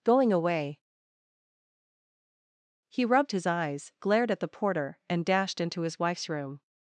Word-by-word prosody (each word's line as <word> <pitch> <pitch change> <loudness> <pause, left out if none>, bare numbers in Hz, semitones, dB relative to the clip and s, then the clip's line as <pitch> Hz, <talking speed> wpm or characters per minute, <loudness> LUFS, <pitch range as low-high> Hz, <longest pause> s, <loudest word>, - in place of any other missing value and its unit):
"Going 240 -2 +6
away!" 160 -5 0 2.1
He 255 - 0
rubbed 260 +3 +4
his 185 -3 -2
eyes, 160 -4 -2
glared 220 +4 +3
at 200 - -1
the 175 - -3
porter, 160 -8 -2
and 170 -1 0
dashed 190 -2 +2
into 170 0 -3
his 165 0 -4
wife's 170 0 -1
room. 145 -2 -6
175 Hz, 140 wpm, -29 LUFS, 160-200 Hz, 2.1 s, Going